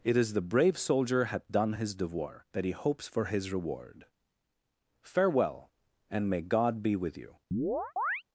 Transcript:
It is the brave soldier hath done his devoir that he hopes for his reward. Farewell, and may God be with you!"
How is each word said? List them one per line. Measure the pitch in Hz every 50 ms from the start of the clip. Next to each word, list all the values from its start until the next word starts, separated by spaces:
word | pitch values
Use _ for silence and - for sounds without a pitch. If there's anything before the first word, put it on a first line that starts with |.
| _
It | 117 117
is | 123 120 107 104
the | 104
brave | 90 87 104 123 156 185 160
soldier | - - - 143 131 131 117 127 127 123
hath | 110 120 - _ -
done | - 101 107 107
his | 107 107 110 104 98
devoir | 95 95 82 85 85 73 65 64 60 - _ -
that | 95 92
he | 92
hopes | 90 - - 147 147 - -
for | - - 117 104
his | 90 107 101 95 95
reward. | 95 92 85 80 69 62 62 50 - - - _ _ _ _ _ _ _ _ _ _ _ _ _ _ _ _ _ _ _
Farewell, | _ - - 180 190 190 151 127 104 78 65 65 67 _ _ _ _ _ _ _ _ _
and | 95 107 104 98
may | 95 87
God | 82 90 113 110 117 120 113 110
be | 104 110 104
with | 92 90 82 71 -
you!" | 58 53 - _ _ _ 180 220 294 370 466 302 415 554 605 740 - 679 740 - _ _